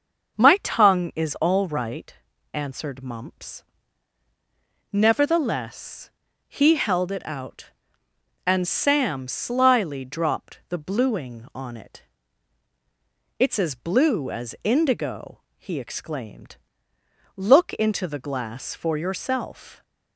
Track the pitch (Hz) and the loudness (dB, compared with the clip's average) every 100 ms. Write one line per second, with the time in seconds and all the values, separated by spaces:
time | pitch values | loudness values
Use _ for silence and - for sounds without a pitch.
0 | _ _ _ - 247 392 - - 208 185 | _ _ _ 6 6 6 0 6 6 6
1 | 175 - 156 - 170 190 190 147 117 127 | 0 -4 -4 0 2 2 0 -2 -2 -6
2 | - - _ _ _ 151 143 - 147 131 | -12 -20 _ _ _ -4 -4 -6 -8 -8
3 | 127 117 117 _ - - _ _ _ _ | -8 -8 -10 _ -16 -16 _ _ _ _
4 | _ _ _ _ _ _ _ _ _ 202 | _ _ _ _ _ _ _ _ _ 2
5 | 220 226 285 330 262 139 117 - - - | 4 4 2 2 2 -2 -4 -10 -16 -16
6 | - _ _ _ _ - 285 311 - 185 | -20 _ _ _ _ 2 2 4 2 0
7 | 180 196 - 143 131 - - _ _ _ | 0 -4 -6 -6 -8 -12 -20 _ _ _
8 | _ _ _ _ - 185 180 - 277 294 | _ _ _ _ 0 0 0 0 2 2
9 | 233 135 131 - - 247 262 247 175 139 | 2 -2 -6 -8 -4 4 6 4 2 -6
10 | 131 160 165 135 - - _ 175 147 202 | -8 -2 0 0 -6 -20 _ -6 -2 0
11 | 262 208 127 117 113 - 131 117 - - | 2 0 -6 -10 -12 -8 -8 -8 -14 -20
12 | _ _ _ _ _ _ _ _ _ _ | _ _ _ _ _ _ _ _ _ _
13 | _ _ _ _ 269 - 170 131 - 202 | _ _ _ _ 0 2 -2 -2 0 2
14 | 311 202 127 104 120 - 202 262 311 240 | 2 0 -2 -4 -6 -4 0 2 2 0
15 | 139 104 - - _ _ - 156 120 - | -4 -6 -12 -16 _ _ -6 -6 -6 -12
16 | - 147 110 - - - _ _ _ _ | -6 -6 -6 -14 -18 -20 _ _ _ _
17 | _ _ _ - 190 285 - - 214 202 | _ _ _ -6 6 6 6 -2 -2 -2
18 | 170 143 143 131 113 117 - - 165 151 | -4 -4 -4 -4 -4 -8 -12 -4 -2 0
19 | 175 185 - 254 170 - - - _ _ | -2 -4 -2 -2 -4 -10 -20 -20 _ _
20 | _ | _